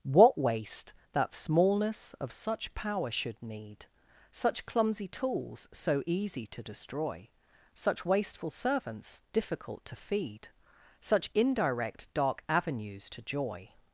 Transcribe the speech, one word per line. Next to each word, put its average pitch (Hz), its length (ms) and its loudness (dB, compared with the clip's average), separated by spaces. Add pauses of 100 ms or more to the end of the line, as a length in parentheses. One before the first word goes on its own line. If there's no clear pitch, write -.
What 175 340 8
waste, 117 560 -2 (200)
that 135 200 0
smallness 202 840 2
of 135 120 -4
such - 420 -2
power 196 380 -4
should - 300 -4
need 107 440 -10 (460)
Such - 340 0
clumsy 220 420 0
tools 135 640 -4
so 143 340 2
easy 175 420 -2
to - 160 -10
destroy, 113 640 -6 (440)
Such - 340 -2
wasteful 190 440 0
servants - 760 -2 (100)
difficult - 520 -4
to - 100 -6
feed, 143 540 -4 (500)
Such - 340 2
indirect 170 800 0
dark 135 360 0
avenues 113 600 -2
to - 120 -10
joy. 113 500 -6 (240)